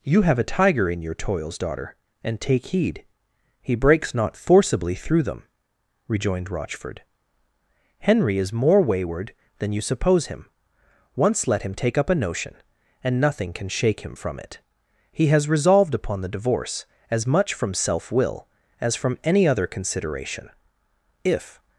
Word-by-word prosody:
"You 180 +9 +4
have 155 -9 +3
a - - +3
tiger 175 - +3
in 85 -1 -5
your 80 0 -6
toils, - - -5
daughter, - - -7 0.3
and 115 -1 -4
take 130 -1 0
heed 180 -4 -2 0.6
he 125 - -1
breaks 145 +7 +4
not 110 -3 -2
forcibly 110 - +4
through 160 - +1
them," - - -7 0.6
rejoined 100 -4 -2
Rochford. 80 -6 -8 1.0
"Henry 205 - +3
is 95 +2 -2
more 155 - +6
wayward 95 - -2 0.3
than 105 0 -3
you 105 - -2
suppose 155 - +2
him. - - -13 0.7
Once - - +2
let - - +1
him 95 -1 -6
take 120 +6 -2
up 145 - +2
a 185 - +4
notion, 105 - -3 0.5
and 125 -1 0
nothing 140 -11 0
can 95 +2 -9
shake 105 +2 0
him - - -12
from - - -8
it. - - -15 0.5
He 160 -2 +2
has 150 0 +4
resolved 180 +2 +5
upon 100 -2 -4
the 95 +2 -7
divorce 120 +5 -2 0.2
as 115 0 -1
much 165 +10 +2
from 95 - -3
self - - -1
will - - -1 0.3
as 120 -1 0
from 125 -1 -2
any 180 +3 +4
other 100 - +2
consideration. 95 -1 -6 0.7
If - - -2
120 Hz, 160 wpm, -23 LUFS, 95-160 Hz, 1.0 s, more